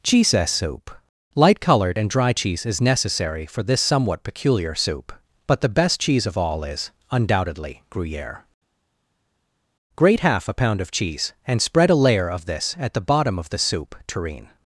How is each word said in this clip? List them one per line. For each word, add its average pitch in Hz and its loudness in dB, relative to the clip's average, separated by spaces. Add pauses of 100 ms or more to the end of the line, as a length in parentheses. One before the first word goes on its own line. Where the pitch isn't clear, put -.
CHEESE 156 4
SOUP. - -6 (460)
Light 170 6
coloured 101 2
and 107 -2
dry 123 0
cheese 92 -4
is 110 -4
necessary 92 0
for - -8
this 117 0
somewhat 123 0
peculiar 92 0
soup, - -4 (340)
but 143 2
the 127 0
best 160 0
cheese 135 0
of 95 -4
all 82 -2
is, 73 -8 (220)
undoubtedly, 92 -2
Gruyere. 78 -8 (1500)
Grate 202 4
half 120 0
a - -6
pound 110 0
of 90 -6
cheese - -4 (140)
and 120 0
spread 170 4
a 180 6
layer 117 4
of 85 -6
this - -6
at 123 -6
the 107 0
bottom 135 0
of 82 -8
the 87 -6
soup - -4 (140)
tureen. 78 -8 (240)